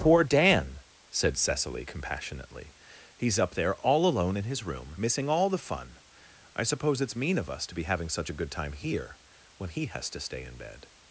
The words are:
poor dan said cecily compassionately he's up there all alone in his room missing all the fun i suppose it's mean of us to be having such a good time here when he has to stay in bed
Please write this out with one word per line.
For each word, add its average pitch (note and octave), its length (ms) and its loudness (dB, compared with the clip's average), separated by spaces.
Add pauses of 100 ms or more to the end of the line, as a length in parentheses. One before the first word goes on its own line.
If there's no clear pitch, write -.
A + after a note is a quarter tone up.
poor E3 220 8
dan C3+ 560 4 (320)
said - 260 0
cecily B1+ 480 -2
compassionately - 880 -10 (420)
he's A2+ 220 0
up F#2+ 160 2
there F#2 280 2
all D3+ 260 4
alone G2 280 2
in G2+ 100 -2
his C3 180 -4
room C#2 320 -8
missing A#2 340 -2
all F3 220 2
the F#3+ 80 0
fun - 400 -8 (560)
i - 80 -2
suppose D3 380 2
it's C3 160 -2
mean D#3 200 0
of E2 140 -2
us - 160 -6
to - 80 -14
be E2+ 80 -2
having E2 260 -2
such D#2+ 220 -4
a D2+ 80 -6
good D2+ 140 -4
time D2 220 -6
here C#2+ 440 -6 (400)
when F#2 140 -6
he E3 160 -4
has - 240 -8
to C#2+ 100 -10
stay C2 220 -8
in B1 160 -14
bed A1+ 300 -14 (220)